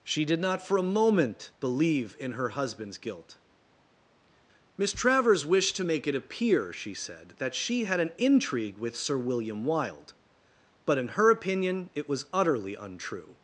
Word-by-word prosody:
She 155 0 0
did 165 +1 +1
not 185 0 -1
for 195 +2 +2
a 185 - 0
moment 190 - +2
believe 130 - 0
in 130 -2 -6
her 125 +1 -2
husband's 110 -8 -6
guilt. - - -12 1.4
Miss 200 +1 +1
Travers 240 - +4
wished 190 +3 +4
to 190 - -2
make 160 -5 -1
it 145 - 0
appear, 225 - 0
she - - -9
said, - - -10
that - - -3
she 240 -1 0
had 185 -4 +1
an 165 -1 0
intrigue 130 - +2
with 115 +1 -6
Sir 135 +4 -1
William 115 -4 -3
Wilde, 155 0 -3 0.7
but 145 - +3
in 125 -2 -2
her 215 - +6
opinion 190 -4 0
it 150 0 -6
was 140 -1 -3
utterly 160 - +1
untrue. 95 -4 -11
160 Hz, 165 wpm, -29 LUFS, 125-190 Hz, 1.4 s, her